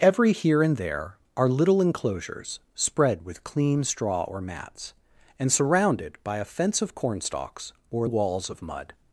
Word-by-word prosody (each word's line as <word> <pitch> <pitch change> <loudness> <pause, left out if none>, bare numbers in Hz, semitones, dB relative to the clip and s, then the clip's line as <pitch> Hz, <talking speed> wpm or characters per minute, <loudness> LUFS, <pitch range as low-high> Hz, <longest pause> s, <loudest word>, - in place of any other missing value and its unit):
Every 215 +4 +7
here 155 -4 +3
and 155 -2 +2
there - - -6 0.2
are 130 +1 +4
little 165 +10 +4
enclosures, 165 - -2
spread 80 - +2
with 90 -1 -14
clean 145 -1 0
straw 100 -8 -1
or 95 0 -8
mats, 90 -5 -11 0.4
and 130 0 0
surrounded 180 +9 +3
by 105 0 -4
a - - -3
fence 180 - -1
of 215 - -4
cornstalks 110 - -5 0.2
or 115 0 -1
walls 100 -5 -1
of - - -14
mud. - - -11
130 Hz, 160 wpm, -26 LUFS, 100-170 Hz, 0.4 s, Every